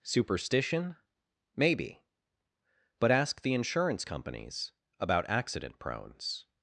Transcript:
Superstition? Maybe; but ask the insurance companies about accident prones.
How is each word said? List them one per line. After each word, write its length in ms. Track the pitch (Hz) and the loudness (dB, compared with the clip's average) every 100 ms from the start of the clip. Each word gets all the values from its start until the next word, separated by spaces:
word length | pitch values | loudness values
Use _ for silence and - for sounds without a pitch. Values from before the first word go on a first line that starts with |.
Superstition? 920 | - 180 - 92 - 131 127 165 180 165 _ _ _ _ _ | 2 2 2 0 2 0 2 -2 -4 -10 _ _ _ _ _
Maybe; 480 | - 156 151 107 - _ _ _ _ _ _ _ _ _ _ | 0 2 2 -4 -10 _ _ _ _ _ _ _ _ _ _
but 120 | 117 | 4
ask 300 | 127 143 - | 4 2 -2
the 120 | 131 | 0
insurance 520 | 127 117 165 175 101 | 0 0 0 0 -2
companies 680 | - 73 64 58 55 - - _ _ _ | -4 -6 -6 -8 -10 -8 -10 _ _ _
about 300 | 90 87 - | 2 2 2
accident 500 | 113 - - 65 - | -2 -2 -8 -8 -8
prones. 680 | - 57 50 - - - - _ | -8 -6 -10 -12 -10 -10 -16 _